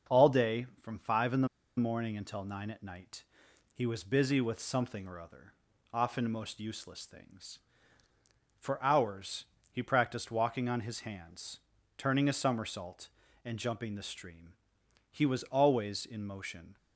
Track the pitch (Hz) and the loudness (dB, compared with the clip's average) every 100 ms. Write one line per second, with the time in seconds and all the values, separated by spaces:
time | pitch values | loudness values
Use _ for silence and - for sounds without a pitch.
0 | - 127 147 131 113 113 123 - - 107 | 6 8 10 8 4 0 -6 -14 -12 -8
1 | - 110 123 131 131 _ _ - 117 117 | 0 2 2 2 0 _ _ 0 0 0
2 | 113 104 98 104 98 101 104 107 98 90 | -2 -4 -6 -8 -6 -6 -8 -8 -12 -14
3 | 92 - _ _ - _ _ - 123 113 | -14 -20 _ _ -20 _ _ -4 -2 -2
4 | 98 135 135 139 117 117 - 131 123 104 | 0 2 4 2 2 -2 -2 -2 -2 -6
5 | 95 87 85 67 95 _ _ _ _ 117 | -10 -12 -14 -18 -20 _ _ _ _ 0
6 | 120 - 117 113 104 - 107 107 - 90 | 0 2 -2 -2 -6 -8 -8 -8 -12 -16
7 | - - - - - - _ _ _ _ | -16 -18 -20 -20 -20 -20 _ _ _ _
8 | _ _ _ _ _ _ - 139 131 147 | _ _ _ _ _ _ -6 -2 4 4
9 | 110 98 92 - - _ _ - - 131 | 4 -4 -10 -12 -12 _ _ -8 2 4
10 | 117 120 - 113 117 135 120 120 104 113 | 4 -2 -4 0 0 0 -2 -2 -4 -8
11 | 110 98 82 87 - - _ _ _ - | -10 -12 -14 -16 -14 -16 _ _ _ -4
12 | 135 135 143 135 135 117 113 - 90 92 | 0 4 2 2 0 0 -4 -8 -10 -14
13 | - _ _ _ 120 110 120 113 113 101 | -20 _ _ _ -8 -4 -4 -4 -6 -6
14 | - - 90 82 82 - _ _ _ _ | -8 -12 -14 -18 -20 -20 _ _ _ _
15 | _ - 147 127 - 131 143 123 104 101 | _ 0 0 0 0 6 6 6 0 -6
16 | - 110 101 98 - 85 85 101 _ | -8 -8 -8 -8 -10 -12 -18 -20 _